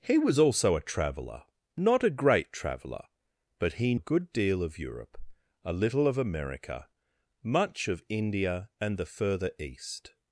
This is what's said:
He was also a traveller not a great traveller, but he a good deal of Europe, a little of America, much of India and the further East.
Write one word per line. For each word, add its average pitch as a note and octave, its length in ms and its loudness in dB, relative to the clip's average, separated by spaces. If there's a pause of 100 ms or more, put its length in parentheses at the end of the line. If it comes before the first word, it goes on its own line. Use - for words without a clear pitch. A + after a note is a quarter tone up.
He C4+ 160 2
was A#3 220 4
also A#2+ 360 4
a D2+ 60 -2
traveller C2+ 600 -4 (340)
not A#3 260 2
a A#3 60 4
great C3 420 4
traveller, B1+ 540 -8 (520)
but F2 160 0
he A#2+ 220 2
a B2 60 0
good F3 340 -2
deal G2 280 2
of D#2+ 160 -6
Europe, A#1+ 400 -10 (460)
a F2+ 80 -4
little A#2 340 2
of C3+ 120 2
America, C#2+ 720 -4 (540)
much D3+ 460 -2
of F2+ 220 -4
India G2 580 -2 (120)
and G#2+ 180 -2
the - 80 -4
further G2 520 -2
East. - 540 -12 (200)